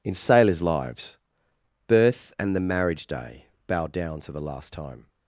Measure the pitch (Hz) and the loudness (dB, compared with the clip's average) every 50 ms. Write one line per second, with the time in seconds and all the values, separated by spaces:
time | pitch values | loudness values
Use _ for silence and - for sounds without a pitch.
0 | _ 101 95 - - - 123 120 117 104 87 80 87 85 80 71 65 62 60 - | _ -4 -2 -2 4 6 6 8 8 6 2 0 0 -2 0 -2 -4 -8 -10 -12
1 | - - - _ _ _ _ _ _ _ _ _ _ _ _ _ _ - 113 113 | -12 -14 -14 _ _ _ _ _ _ _ _ _ _ _ _ _ _ 4 4 6
2 | 113 120 120 - - - _ - 98 98 95 92 92 92 92 90 92 87 82 78 | 6 4 2 0 -14 -18 _ -6 -4 -2 -2 -2 -2 0 0 0 0 0 -2 -4
3 | - - 78 64 60 60 58 64 _ _ _ _ _ - 92 85 82 76 - 87 | -6 -10 -10 -10 -10 -12 -16 -20 _ _ _ _ _ -4 -2 -2 -2 -4 -4 -6
4 | 85 82 80 71 - - 69 76 76 73 69 65 65 - - - 76 69 62 60 | -6 -6 -8 -10 -12 -12 -10 -10 -8 -8 -10 -10 -14 -14 -12 -12 -12 -12 -14 -18
5 | 60 _ _ _ _ | -20 _ _ _ _